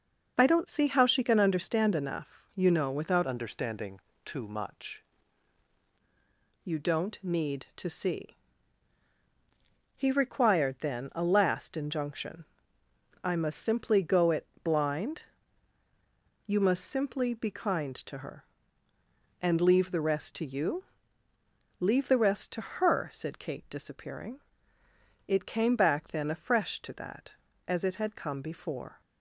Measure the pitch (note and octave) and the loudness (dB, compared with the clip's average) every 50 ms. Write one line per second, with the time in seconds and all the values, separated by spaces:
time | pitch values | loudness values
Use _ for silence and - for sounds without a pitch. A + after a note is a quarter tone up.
0 | _ _ _ _ _ _ _ - B3+ C4 E4 E4+ - - - - D4 C#4 - C#4 | _ _ _ _ _ _ _ 4 6 6 6 4 2 -2 -2 0 0 2 4 4
1 | B3 B3+ - - A#3+ - A3+ G#3+ G3+ G3 F#3 F3+ - - - A3 A3 G#3+ F#3 D3+ | 4 4 4 0 2 4 4 4 4 4 2 0 -2 -2 0 2 2 2 2 0
2 | C#3+ C#3 - D#2+ - - - - _ _ _ F#3+ F#3 F#3 F3 D#3+ C#3+ C3+ C3+ D3 | -2 -4 -6 -8 -10 -12 -20 -20 _ _ _ 2 4 4 4 4 2 0 -2 -4
3 | D#3 - F#3 F3 F3 C#3 B2 A#2 A#2 G#2+ - - C#3 A#2 A2 G#2 A2 G2 F#2+ F#2+ | -2 0 0 2 2 0 -2 -4 -6 -8 -6 -4 -4 -4 -4 -6 -6 -8 -8 -14
4 | _ _ _ _ _ - - C#3+ A2+ G#2 G#2+ G#2+ G2+ - _ _ - - - - | _ _ _ _ _ -8 -8 -8 -6 -6 -6 -6 -6 -6 _ _ -16 -14 -14 -16
5 | _ _ _ _ _ _ _ _ _ _ _ _ _ _ _ _ _ _ _ _ | _ _ _ _ _ _ _ _ _ _ _ _ _ _ _ _ _ _ _ _
6 | _ _ _ _ _ _ _ _ _ _ _ _ _ F#3 E3 D3+ D3+ F3+ E3 D#3+ | _ _ _ _ _ _ _ _ _ _ _ _ _ -8 -8 -4 -2 0 0 0
7 | F3 G#3+ - - - F#3 E3+ E3 D#3 C#3+ C#3 C#3 - _ _ - - F3 - - | -2 -4 -6 -8 -4 -2 -2 0 0 -2 -4 -6 -8 _ _ -10 -8 -8 -6 -2
8 | - F#3 D#3 - - - _ _ _ _ _ _ _ _ _ _ _ _ _ _ | -2 -4 -4 -4 -8 -14 _ _ _ _ _ _ _ _ _ _ _ _ _ _
9 | _ _ _ _ _ _ _ _ _ _ _ _ _ _ _ _ _ _ _ _ | _ _ _ _ _ _ _ _ _ _ _ _ _ _ _ _ _ _ _ _
10 | - C4+ C4 C#4+ C4 - - - B3 A3 F#3+ E3+ C#3+ C3 C3 _ - D3 B2+ A#2+ | 0 2 2 2 0 0 0 2 4 4 6 4 2 0 0 _ -4 -2 -2 -4
11 | C3+ - - - F3 E3+ F#3 G#3 G3 D3 A#2 D3 - - - D#3+ D3 D3 - D#3 | -6 -6 -4 -2 0 4 4 4 4 4 2 -2 -6 -10 -8 -6 -6 -2 -2 -2
12 | D3 D3 C#3+ - - - - F3 D#3+ _ _ _ _ _ _ _ _ _ _ _ | -4 -4 -6 -10 -10 -10 -12 -14 -20 _ _ _ _ _ _ _ _ _ _ _
13 | _ _ _ _ - F#3 F3 E3+ D#3+ D3+ D3+ - - A3+ A3 A#3 - - A3+ G3+ | _ _ _ _ -4 -2 0 0 0 -2 -2 -2 -2 0 0 0 2 2 2 2
14 | F3 - F#3+ F3+ E3+ E3+ D#3+ D3 - _ _ _ _ E3 D#3+ D3+ D3 C#3+ C#3+ D3+ | 4 4 4 6 6 6 4 2 -2 _ _ _ _ 0 2 2 2 0 -2 -2
15 | G3 C#4 D#4+ - - _ _ _ _ _ _ _ _ _ _ _ _ _ _ _ | -4 -6 -6 -10 -14 _ _ _ _ _ _ _ _ _ _ _ _ _ _ _
16 | _ _ _ _ _ _ _ _ _ - G3+ G#3 G3 F#3 F3+ F3+ - - - C4+ | _ _ _ _ _ _ _ _ _ -2 0 4 4 4 2 2 -2 -4 -2 -4
17 | C#4 C4+ - C4+ B3+ B3 A#3+ - - G#3+ - - - G#3+ F#3 E3 D3 C3+ C3 - | -4 -2 -2 -2 -2 -2 -2 -2 -4 -4 -4 -4 -4 -2 -2 -2 -2 -4 -6 -8
18 | - - - C3+ C3+ - - - _ _ _ _ _ _ _ _ _ _ _ _ | -10 -10 -12 -10 -10 -12 -14 -14 _ _ _ _ _ _ _ _ _ _ _ _
19 | _ _ _ _ _ _ _ _ - F3+ E3+ E3 F3+ F3+ F3+ F#3 F3+ F3+ F3+ E3 | _ _ _ _ _ _ _ _ 0 2 2 4 6 6 6 6 4 2 -2 0
20 | D3+ D#3 D3+ D3 - - _ - E3 C3 C3+ C#3 D3+ F3+ D4+ F#4 - _ _ _ | 0 0 0 0 -2 -10 _ -8 -8 -6 -4 -2 -2 -2 -2 -4 -8 _ _ _
21 | _ _ _ _ _ _ _ _ _ _ _ _ _ _ _ _ F3+ F#3+ A#3+ C4+ | _ _ _ _ _ _ _ _ _ _ _ _ _ _ _ _ 2 2 2 2
22 | C4 - C4 A#3+ A3+ G3 G3+ - - - - - - - - - F#4 F4 F#3 - | 4 2 2 4 4 2 2 0 -6 -10 -10 -12 -10 -10 -4 0 2 2 2 2
23 | - - - - - D3 - _ - - C#3 C3+ - - - C#3+ - - - - | -2 -8 -10 -8 -8 -8 -8 _ -8 -8 -8 -8 -10 -10 -10 -10 -8 -10 -14 -12
24 | - D3+ C3+ D3 - G3+ C4 C#4+ _ _ _ _ _ _ _ _ _ _ _ _ | -10 -10 -10 -8 -10 -10 -12 -14 _ _ _ _ _ _ _ _ _ _ _ _
25 | _ _ _ _ _ - F#3+ G3 - - - A3+ A3+ A#3+ B3 A3 G3 E3 C#3+ D3 | _ _ _ _ _ -2 -2 -2 -2 -2 -2 0 2 2 4 4 4 4 4 0
26 | - - - D#3 D3 D3+ D#3+ - - - B3 A3 F3+ - - - - - - - | -4 -6 -6 -4 -2 -2 -4 -6 -2 0 0 0 0 -2 -10 -10 -10 -14 -12 -10
27 | - - - - _ - - _ _ _ _ _ _ - F3+ E3+ F#3+ F#3+ F#3 - | -12 -12 -12 -14 _ -20 -20 _ _ _ _ _ _ -4 -2 0 0 -2 -2 -2
28 | G#3+ G#3 _ - - D#3 C#3 C3+ C#3 D#3+ E3 - - E3+ C#3 B2+ - - - _ | -6 -6 _ -6 -6 -6 -6 -4 -6 -8 -10 -8 -6 -6 -6 -6 -8 -12 -16 _
29 | _ _ _ _ | _ _ _ _